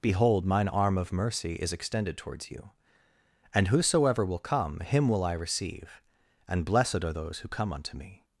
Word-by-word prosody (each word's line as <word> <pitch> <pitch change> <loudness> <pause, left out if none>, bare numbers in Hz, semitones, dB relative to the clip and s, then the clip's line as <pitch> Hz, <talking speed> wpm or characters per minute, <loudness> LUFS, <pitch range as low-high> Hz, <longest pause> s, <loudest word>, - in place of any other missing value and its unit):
Behold, 105 -2 +3
mine 100 +2 +3
arm 100 0 +2
of 90 0 -4
mercy 100 -3 -2
is 90 0 -3
extended 85 0 -4
towards - - -10
you, - - -15 0.8
and 100 -2 +4
whosoever 140 - +4
will 90 -2 -4
come, 75 -3 -2
him 140 +11 +2
will 105 -5 +2
I 85 -1 -1
receive; 85 0 -5 0.5
and 90 -2 -2
blessed 110 -2 +2
are 80 -1 -3
those 80 0 -8
who - - -12
come - - -4
unto - - -8
me. 95 0 -16
95 Hz, 180 wpm, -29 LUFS, 85-110 Hz, 0.8 s, and